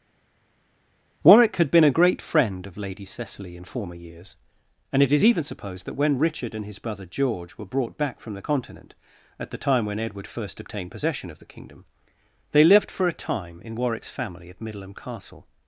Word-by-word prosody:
Warwick 225 -2 +10
had 170 -5 +2
been 170 -2 +7
a 150 - +7
great 175 +6 +4
friend 100 - 0
of 100 - -14
Lady 100 -1 -7
Cecily 100 -4 -9
in 90 - -13
former 95 -3 -7
years, 85 +3 -15 0.6
and 140 +1 +5
it 140 - -1
is 150 - +5
even 225 -10 +5
supposed 95 -8 -9
that - - -7
when 145 -2 +2
Richard 155 -7 -1
and 110 -1 -6
his 100 -1 -11
brother 105 -5 -7
George 90 -5 -3
were 105 -3 -11
brought 135 +1 -3
back 145 -4 -3
from 110 - -9
the 100 - -8
Continent, 140 +3 -4 0.4
at - - -8
the - - -6
time 130 -5 +1
when 105 0 -4
Edward 105 -3 -6
first 105 -5 -7
obtained 95 -4 -8
possession 150 - -3
of 80 - -14
the - - -19
kingdom, - - -17 0.7
they 150 0 +8
lived 200 +6 +7
for 185 -2 0
a 170 - -6
time 85 -4 -5
in 115 -1 -9
Warwick's 120 -1 -3
family 90 -6 -7
at 90 +3 -18
Middleham 100 -3 -9
Castle. - - -11
110 Hz, 200 wpm, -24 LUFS, 95-145 Hz, 0.7 s, Warwick